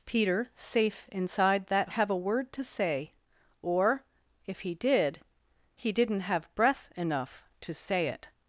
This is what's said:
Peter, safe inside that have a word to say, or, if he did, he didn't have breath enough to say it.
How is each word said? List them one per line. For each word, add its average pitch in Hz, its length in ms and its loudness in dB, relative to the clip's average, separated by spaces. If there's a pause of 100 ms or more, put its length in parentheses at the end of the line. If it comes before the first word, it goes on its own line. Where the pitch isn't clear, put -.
Peter, 214 500 0
safe - 560 -2
inside 190 560 0
that 196 220 0
have 208 220 0
a 180 120 0
word 240 300 -2
to 277 100 -8
say, 160 500 -4 (480)
or, 190 440 2 (420)
if 190 140 -10
he 170 140 -6
did, 180 460 2 (560)
he 226 160 -2
didn't 214 280 2
have 180 340 -4
breath 262 420 0
enough 151 480 -4 (160)
to - 120 -10
say 180 360 -2
it. - 220 -8 (180)